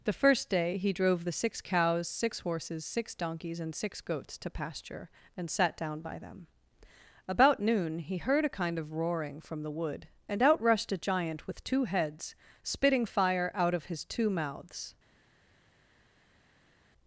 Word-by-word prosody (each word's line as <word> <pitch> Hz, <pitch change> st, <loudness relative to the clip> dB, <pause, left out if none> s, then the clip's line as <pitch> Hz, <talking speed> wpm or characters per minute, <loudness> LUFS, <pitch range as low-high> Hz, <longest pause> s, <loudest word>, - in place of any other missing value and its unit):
The 210 Hz, -, +1 dB
first 275 Hz, +3 st, +5 dB
day, 175 Hz, -1 st, +1 dB
he 195 Hz, +1 st, +1 dB
drove 185 Hz, -1 st, +2 dB
the 175 Hz, -, -1 dB
six 230 Hz, +7 st, -1 dB
cows, 170 Hz, -1 st, +2 dB
six 230 Hz, +5 st, 0 dB
horses, 165 Hz, -2 st, -4 dB
six 230 Hz, -1 st, -2 dB
donkeys, 165 Hz, 0 st, -5 dB
and 160 Hz, -1 st, -5 dB
six 210 Hz, -, -3 dB
goats -, -, -5 dB
to -, -, -6 dB
pasture, -, -, -8 dB, 0.3 s
and 175 Hz, -2 st, -5 dB
sat 180 Hz, -1 st, +3 dB
down 155 Hz, -1 st, -5 dB
by 160 Hz, 0 st, -8 dB
them. -, -, -15 dB, 0.8 s
About 260 Hz, +9 st, +7 dB
noon 200 Hz, -7 st, +1 dB
he 180 Hz, +3 st, -5 dB
heard 275 Hz, -, +2 dB
a 300 Hz, -, +2 dB
kind 175 Hz, -7 st, -2 dB
of 155 Hz, -1 st, -8 dB
roaring 160 Hz, -2 st, -3 dB
from 160 Hz, -2 st, -8 dB
the 155 Hz, -, -5 dB
wood; 155 Hz, 0 st, -5 dB, 0.2 s
and 205 Hz, +2 st, -2 dB
out 300 Hz, +5 st, +8 dB
rushed 230 Hz, -3 st, +3 dB
a 195 Hz, -, 0 dB
giant 170 Hz, -3 st, -2 dB
with 185 Hz, -, -9 dB
two 265 Hz, +1 st, +1 dB
heads, 170 Hz, -7 st, -2 dB, 0.3 s
spitting 270 Hz, -4 st, +3 dB
fire 185 Hz, -3 st, +2 dB
out 175 Hz, -3 st, +2 dB
of 175 Hz, +1 st, -3 dB
his 160 Hz, -, -4 dB
two 225 Hz, -2 st, 0 dB
mouths. 155 Hz, -7 st, -5 dB
175 Hz, 170 wpm, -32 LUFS, 165-210 Hz, 0.8 s, out